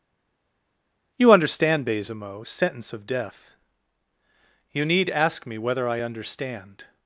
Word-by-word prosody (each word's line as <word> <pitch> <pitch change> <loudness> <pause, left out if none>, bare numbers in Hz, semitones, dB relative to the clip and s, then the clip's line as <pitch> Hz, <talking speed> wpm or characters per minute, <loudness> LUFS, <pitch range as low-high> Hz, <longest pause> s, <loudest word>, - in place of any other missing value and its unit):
You 245 -3 +8
understand, 160 -5 +5
Baisemeaux, 105 -2 -6
sentence 120 -4 -3
of 105 -3 -12
death!" 125 +2 -7 1.2
"You 145 +1 -2
need 180 +4 +3
ask 160 +2 0
me 115 -3 -10
whether 125 +2 -2
I 120 0 -2
understand." 115 -3 -8
120 Hz, 110 wpm, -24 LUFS, 110-155 Hz, 1.2 s, You